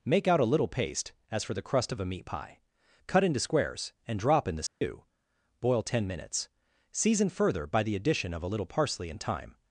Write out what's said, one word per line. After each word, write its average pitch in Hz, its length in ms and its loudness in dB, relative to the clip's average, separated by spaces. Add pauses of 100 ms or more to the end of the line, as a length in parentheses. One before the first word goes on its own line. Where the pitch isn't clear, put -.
Make 180 240 2
out 175 120 6
a 127 60 6
little 127 220 2
paste, - 460 -4 (180)
as 107 120 -2
for - 100 -6
the 95 80 -4
crust - 300 0
of 113 80 -4
a 95 60 -2
meat 92 200 -6
pie; - 340 -10 (480)
cut 190 160 6
into 156 160 2
squares, 90 540 -2 (140)
and 110 120 -2
drop 139 280 4
in 87 80 -2
the 78 80 -4
stew. - 400 -4 (580)
Boil 120 220 2
ten 110 240 0
minutes, - 420 -6 (420)
season 208 380 2
further 92 380 0
by 110 160 2
the 104 120 0
addition 101 380 0
of 82 100 -4
a 90 40 -4
little 95 220 -2
parsley 101 440 -2
and 76 100 -10
thyme. 65 360 -6 (140)